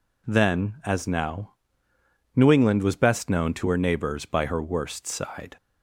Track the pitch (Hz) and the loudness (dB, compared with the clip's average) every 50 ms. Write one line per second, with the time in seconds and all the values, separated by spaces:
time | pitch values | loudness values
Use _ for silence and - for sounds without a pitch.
0 | _ _ _ _ _ - 107 110 107 98 87 87 98 104 107 143 - 101 98 90 | _ _ _ _ _ 0 2 4 4 4 2 0 -2 -4 -6 -8 -4 -4 -4 -2
1 | - 98 90 82 80 78 80 95 104 - _ _ _ _ _ _ _ _ _ _ | -2 -2 -2 -2 -2 -4 -6 -10 -12 -14 _ _ _ _ _ _ _ _ _ _
2 | _ _ _ _ _ _ _ 123 127 143 151 139 123 110 104 101 95 98 95 _ | _ _ _ _ _ _ _ 4 6 6 6 6 4 4 2 2 2 0 0 _
3 | - 120 113 - - - 98 85 82 80 - - - 92 87 90 90 90 85 78 | 2 2 2 0 -4 -2 -2 0 0 -2 -2 -2 -2 -2 0 0 0 0 0 -2
4 | 76 73 73 73 - _ - 80 78 76 87 80 78 78 87 82 73 - - - | -2 -6 -6 -8 -8 _ -2 -2 -2 -2 -4 -6 -4 -4 -4 -6 -6 -6 -12 -14
5 | _ - - - - - - - - - - _ _ _ _ _ | _ -12 -10 -10 -10 -10 -12 -16 -16 -18 -20 _ _ _ _ _